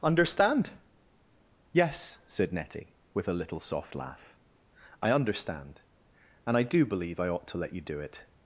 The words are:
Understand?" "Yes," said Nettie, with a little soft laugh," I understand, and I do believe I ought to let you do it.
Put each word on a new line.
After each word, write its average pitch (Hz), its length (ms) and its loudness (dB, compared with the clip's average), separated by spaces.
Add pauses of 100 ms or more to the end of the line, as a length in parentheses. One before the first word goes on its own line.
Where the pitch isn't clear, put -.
Understand?" 175 680 4 (1000)
"Yes," - 540 2
said - 260 0
Nettie, - 440 -8 (180)
with 98 140 -2
a 95 60 -2
little 85 260 -6
soft - 340 -4
laugh," 67 460 -12 (640)
I 113 100 2
understand, 92 720 -2 (640)
and 120 120 2
I 120 60 4
do 151 220 4
believe 87 340 -4
I 90 80 0
ought 87 220 -4
to - 80 -8
let 87 160 -6
you 90 80 -8
do 76 180 -8
it. - 260 -12 (200)